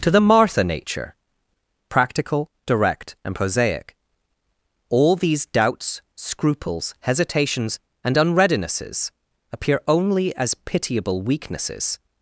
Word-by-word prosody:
To 170 - +3
the 205 +4 +7
Martha 215 - +6
nature, 80 -4 -5 0.8
practical, 150 +4 0
direct, 115 -5 0
and 95 - -5
prosaic, 100 +5 -1 0.9
all 145 +10 +5
these 160 -5 0
doubts, - - 0
scruples, 135 - -3
hesitations, 130 -4 0 0.2
and 125 +2 0
unreadinesses 165 - +2 0.4
appear 140 -1 -1
only 185 +2 +2
as 125 -3 0
pitiable 105 - -3
weaknesses. 140 +5 -3
145 Hz, 100 wpm, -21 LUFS, 115-170 Hz, 0.9 s, the